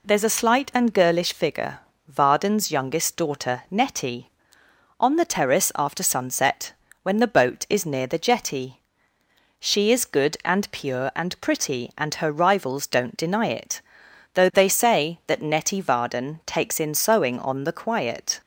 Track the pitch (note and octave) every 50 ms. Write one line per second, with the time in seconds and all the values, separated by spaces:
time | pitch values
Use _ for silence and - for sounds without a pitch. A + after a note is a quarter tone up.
0 | _ - G#3 G3+ G3 A3 - - - A3+ A#3 C4+ C#4 - - B3 A#3+ A#3 F#3 G3
1 | F3+ E3+ E3+ E3+ F3 - - - F3+ D3 - - - - C#3+ - _ _ _ _
2 | _ - C#3 - C#3+ C#3 C#3+ D3+ - G3+ G#3+ G#3+ - - D3+ C#3 C3 C3 C3+ E3
3 | - - _ - E3+ D3 C#3+ - - B2+ B2 B2 - _ F#3 G#3 B3+ C4 _ -
4 | - C3 A#2+ A#2+ - _ _ _ _ _ _ _ _ _ _ _ _ _ _ _
5 | - B3+ D4 E4+ E4+ - - F3+ D3 B2+ C3+ F#3 - - - - C#3+ C#3+ - -
6 | F#3 - - C3+ B2+ B2+ - - C3 C#3 - _ - - _ _ _ _ - _
7 | _ F#3 G3 G#3+ A#3+ A3 - C#3 B2 B2+ - _ - _ - G3+ - D#3 C#3 C3
8 | C3 B2 E3+ D#3+ - - A#3+ A#3 - - D#3 C3+ B2+ C3 B2+ _ _ _ _ _
9 | _ _ _ _ _ _ _ _ _ _ _ _ - - - G#3 G3+ G#3+ B3 B3+
10 | - - - C#3+ C3+ D#3 D#3+ - - - F3+ G3+ G3+ - - - - C#3 B2+ B2+
11 | C3 C3+ _ - E3 F3+ - _ - - D#4 C#4+ - - C3+ B2 A#2+ - _ -
12 | D3+ D3+ - - E3+ D#3 D3 D3+ F3 F#3 G3+ F#3+ - C3 B2+ C#3+ - - - B2+
13 | B2 A#2 - - D#3+ E3 G3 A3 A3+ D#3+ A2+ - - _ - - _ _ _ -
14 | - - - - - _ _ F#3 F#3 F#3 - G3 F#3+ G3 - - - A#3 A3 D#3+
15 | C#3+ D#3+ E3+ _ _ - D#3 - - D3+ D3+ D#3 - - G3+ G3 F3+ - B2+ A#2+
16 | A#2+ A#2 - B2 B2 C#3+ D#3 D#3+ _ - - E3 - - - - D#3+ D3+ D3+ -
17 | - - A3 G#3+ D3+ B2 B2 - - C3 C3 C3+ C#3 D#3+ E3+ - - A3+ A3+ G#3
18 | C#3 A#2 - - _ - - - _